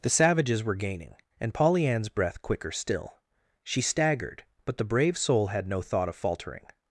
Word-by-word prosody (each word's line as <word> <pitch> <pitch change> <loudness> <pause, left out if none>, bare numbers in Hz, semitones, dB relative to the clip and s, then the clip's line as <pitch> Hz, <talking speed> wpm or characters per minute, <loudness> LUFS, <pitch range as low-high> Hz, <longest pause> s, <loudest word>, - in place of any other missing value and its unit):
The 120 - -1
savages 160 -7 +5
were 105 -3 -1
gaining, 95 -4 -7 0.2
and 115 -1 -4
Polly 160 +1 +4
Ann's 115 -5 0
breath 90 -4 -2
quicker - - -4
still. - - -4 0.5
She 130 - -1
staggered, 150 - +1 0.2
but - - -5
the - - 0
brave 135 - +2
soul 105 -3 +3
had 100 -1 -4
no 95 -1 -3
thought 90 0 -1
of 85 - -10
faltering. 85 -1 -5
115 Hz, 185 wpm, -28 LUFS, 95-150 Hz, 0.5 s, savages